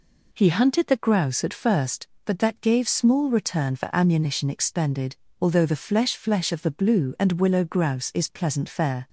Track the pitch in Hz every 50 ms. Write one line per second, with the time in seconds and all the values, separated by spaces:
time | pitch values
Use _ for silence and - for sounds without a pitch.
0 | _ _ _ _ _ _ _ - 202 175 160 190 247 269 - 339 330 - 269 -
1 | - 226 214 190 156 131 127 - - 180 - - - 233 208 151 131 131 - -
2 | - _ - - _ - 196 185 220 220 - _ - 226 226 247 240 - - -
3 | - 233 254 277 294 277 240 214 - - - 165 139 131 131 - - - - 175
4 | 180 175 165 156 156 147 139 - 143 139 143 - - - _ 175 160 143 135 139
5 | 131 131 - _ _ - _ _ 180 180 165 175 165 151 156 - - - 208 214
6 | 247 - - - - 220 214 190 165 - 175 160 - 160 143 - 196 214 233 196
7 | 139 127 - - 202 190 180 165 190 190 185 180 180 160 - 185 165 147 131 127
8 | - - - 175 165 - _ - 180 151 - 143 139 - - - 165 139 131 123
9 | 127 _